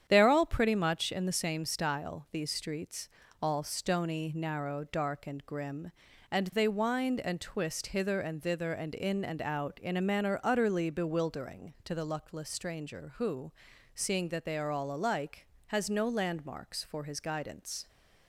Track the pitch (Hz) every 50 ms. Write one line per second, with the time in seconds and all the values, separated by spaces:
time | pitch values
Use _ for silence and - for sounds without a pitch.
0 | _ _ 202 202 208 233 277 320 339 - - - 233 220 220 202 170 160 165 -
1 | - - - 190 185 180 160 - - 165 160 156 160 - - - 170 151 143 143
2 | 156 - - 160 147 _ - 160 151 147 - - - 165 151 151 175 _ - -
3 | - - - - - - - _ - 156 151 143 151 - - - - - 180 175
4 | 170 165 160 156 156 160 151 160 160 160 151 147 143 143 143 143 151 147 - 165
5 | 147 143 143 - - 147 143 139 - - 147 147 143 139 139 147 170 175 _ -
6 | - - - - - _ - 196 196 180 - 220 214 220 202 202 220 233 247 254
7 | 254 262 254 233 - 180 175 170 - - - 170 170 156 - - - - - 196
8 | 190 202 196 196 - 160 160 156 - 175 175 165 170 165 160 - 160 156 - -
9 | - 196 196 196 190 - 160 151 - 151 151 147 143 139 - - - 180 180 180
10 | 185 196 202 202 208 196 196 - - 220 254 240 233 208 190 175 165 165 151 175
11 | 175 160 156 170 165 160 - 147 127 - 95 95 92 104 - - - - 175 165
12 | 156 151 156 151 - - - 156 151 - - - - 180 165 160 147 - - 92
13 | 156 147 - - 240 214 147 127 143 160 - - - - - - - - - -
14 | - - 196 185 180 165 170 165 - 165 156 151 151 151 147 143 139 139 143 143
15 | 196 233 214 151 143 156 - - - - - - - - - 214 196 208 208 208
16 | 220 240 240 220 190 180 170 160 147 151 - - - _ - - - - - 151
17 | 147 147 147 - - 165 156 156 139 - 76 - - - - - - - - -
18 | - _ - _ _